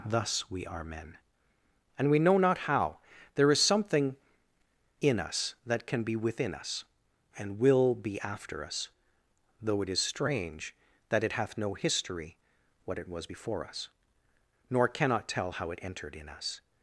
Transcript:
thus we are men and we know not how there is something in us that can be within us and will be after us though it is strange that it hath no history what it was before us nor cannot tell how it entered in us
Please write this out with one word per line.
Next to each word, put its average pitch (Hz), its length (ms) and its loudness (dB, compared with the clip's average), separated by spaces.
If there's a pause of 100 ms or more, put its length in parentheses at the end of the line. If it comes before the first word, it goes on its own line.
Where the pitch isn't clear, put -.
thus 110 440 -2
we 92 160 -6
are 85 180 -8
men 80 340 -12 (800)
and 139 120 2
we 151 100 6
know 180 180 6
not 185 220 4
how 95 400 0 (360)
there 143 160 8
is 139 80 4
something 156 560 2 (840)
in 131 200 4
us - 360 -4 (100)
that 117 220 -2
can 120 160 -2
be 113 120 -2
within 113 380 -2
us - 300 -8 (540)
and 101 220 -8
will 131 360 6
be 104 240 -6
after 98 460 -8
us - 240 -8 (720)
though 107 200 0
it 92 80 -2
is 92 120 -2
strange 95 760 -4 (340)
that 107 140 4
it 110 100 0
hath - 260 -4
no 104 160 -2
history 87 640 -4 (480)
what 87 140 -4
it 85 100 -10
was 85 180 -6
before 87 400 -6
us - 240 -10 (840)
nor 123 180 4
cannot 127 400 0
tell 90 240 -4
how 85 180 -6
it 90 120 -8
entered 90 340 -10
in 76 120 -14
us - 320 -10 (240)